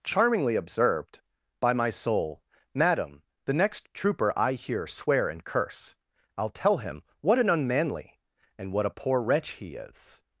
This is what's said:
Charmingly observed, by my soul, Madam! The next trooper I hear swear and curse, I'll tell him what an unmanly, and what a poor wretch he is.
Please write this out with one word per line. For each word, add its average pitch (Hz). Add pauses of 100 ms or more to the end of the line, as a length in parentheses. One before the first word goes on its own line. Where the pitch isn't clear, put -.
Charmingly 196
observed, 90 (380)
by 120
my 120
soul, 95 (320)
Madam! 117 (220)
The 135
next 185
trooper 196
I 123
hear 107
swear 127
and 78
curse, - (420)
I'll 110
tell 196
him 82 (180)
what 220
an 226
unmanly, 131 (380)
and 95
what 101
a 101
poor 131
wretch 120
he 85
is. - (160)